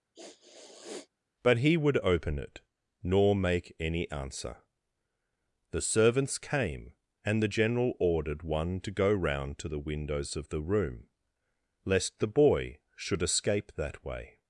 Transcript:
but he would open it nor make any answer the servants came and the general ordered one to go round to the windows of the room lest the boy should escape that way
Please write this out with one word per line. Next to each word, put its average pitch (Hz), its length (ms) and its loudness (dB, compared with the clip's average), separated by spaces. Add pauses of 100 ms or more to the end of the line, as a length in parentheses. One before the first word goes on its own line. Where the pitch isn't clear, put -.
(1400)
but 123 160 4
he 151 180 4
would 147 220 2
open 85 400 0
it - 220 -12 (420)
nor 101 340 4
make 90 420 -2
any 82 320 -4
answer 67 480 -10 (1120)
the 82 100 -2
servants 120 580 4
came 80 560 -4 (300)
and 107 180 2
the 107 60 2
general 113 520 0
ordered 80 440 0
one 82 380 -2
to 104 100 -8
go 98 220 2
round 73 460 -2
to - 100 -10
the 73 120 -4
windows 73 560 -4
of 76 120 -8
the 78 140 -6
room 78 460 -2 (800)
lest 95 320 0
the 113 100 -2
boy 92 520 2 (160)
should 90 260 -4
escape - 520 -2
that 73 300 -8
way 60 460 -12